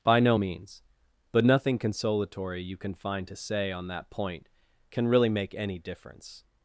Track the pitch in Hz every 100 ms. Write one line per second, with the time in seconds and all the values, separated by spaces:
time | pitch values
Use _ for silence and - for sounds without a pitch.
0 | - 117 120 113 95 87 101 - _ _
1 | _ _ _ 117 120 135 139 123 110 104
2 | 110 107 98 - 95 90 90 92 101 92
3 | 101 98 90 92 - 107 98 90 90 87
4 | - - 95 85 _ _ _ _ _ -
5 | 120 123 117 107 95 - 104 90 92 87
6 | - - - - _ _